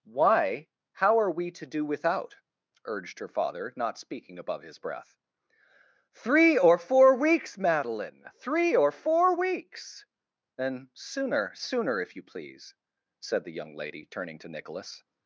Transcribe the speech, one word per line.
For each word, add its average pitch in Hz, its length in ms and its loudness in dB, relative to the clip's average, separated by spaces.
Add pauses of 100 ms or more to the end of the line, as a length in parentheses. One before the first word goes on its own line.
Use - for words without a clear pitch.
'Why, 131 640 2 (260)
how 214 260 4
are 202 120 2
we 175 200 -4
to 165 140 -14
do 151 200 -4
without?' 151 520 -4 (480)
urged 101 340 -8
her 101 80 -8
father, 90 480 -4
not 117 220 -4
speaking 90 420 -14
above 85 240 -8
his 76 160 -20
breath. - 380 -10 (960)
'Three 311 440 4
or 180 200 6
four 262 380 6
weeks, 302 420 0
Madeline! 117 680 -2 (160)
Three 330 340 0
or 185 160 4
four 339 460 2
weeks!' - 680 -6 (520)
'Then 131 360 -6
sooner, 147 600 -4
sooner, 170 460 -2
if - 140 -8
you 90 80 -14
please,' 69 520 -16 (440)
said 98 240 -4
the 87 80 -14
young 78 240 -10
lady, 76 300 -12
turning 82 340 -12
to - 80 -18
Nicholas. - 560 -14 (240)